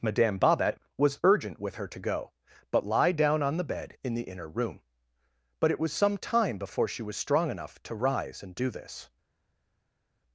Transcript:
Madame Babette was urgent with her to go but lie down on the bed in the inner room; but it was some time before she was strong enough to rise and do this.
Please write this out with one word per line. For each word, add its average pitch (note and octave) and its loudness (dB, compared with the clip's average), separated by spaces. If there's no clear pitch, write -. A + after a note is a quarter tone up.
Madame A2 2
Babette A#2 4
was C#3+ 2
urgent E3 2
with G2 -6
her G#2 -6
to - -12
go F2+ -4
but A#2 4
lie A#2+ 4
down D3+ 2
on C#3+ 0
the F3+ -2
bed F2+ -6
in A#2+ 0
the A#2 -2
inner F2+ -8
room; G2+ -2
but D#3+ 4
it D#3+ 0
was D#3 -2
some G3+ 2
time G3 0
before G2 0
she - -8
was G#2 -6
strong D3+ 0
enough E2+ -8
to - -10
rise G#2+ -2
and F#2 -12
do B2+ -2
this. - -14